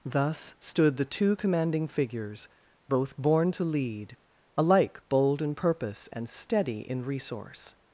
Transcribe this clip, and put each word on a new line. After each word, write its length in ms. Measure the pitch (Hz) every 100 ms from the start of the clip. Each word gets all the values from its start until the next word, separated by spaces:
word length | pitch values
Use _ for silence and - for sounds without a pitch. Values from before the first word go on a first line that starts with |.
Thus 520 | 139 139 143 160 - -
stood 380 | - - 156 131
the 80 |
two 300 | 139 - 202
commanding 520 | 202 202 170 165 160 156
figures, 640 | - 127 117 104 104 - _ _ _ -
both 260 | 131 135 -
born 340 | 143 160 175
to 120 | 180
lead, 520 | 170 151 127 107 104 - _ _ _ -
alike 460 | 160 190 113 - _
bold 320 | 135 139 143
in 120 | 151
purpose 540 | 147 - 165 110 104 -
and 160 | 117 117
steady 520 | - - 214 180 107
in 240 | - 127
resource. 720 | 123 135 - 113 98 - - - _